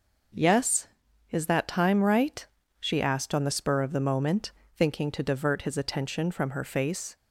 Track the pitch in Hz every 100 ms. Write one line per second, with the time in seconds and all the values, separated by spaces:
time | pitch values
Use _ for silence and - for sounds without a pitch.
0 | _ _ _ - 165 220 - - - _
1 | _ _ _ 165 160 170 - - 180 202
2 | 202 214 285 - - _ _ _ - 156
3 | 135 135 - 151 143 - - 139 135 143
4 | 139 135 143 202 - _ _ - 160 -
5 | 147 - 143 135 147 143 147 143 - -
6 | 135 - 170 - 135 135 - 135 135 185
7 | - - _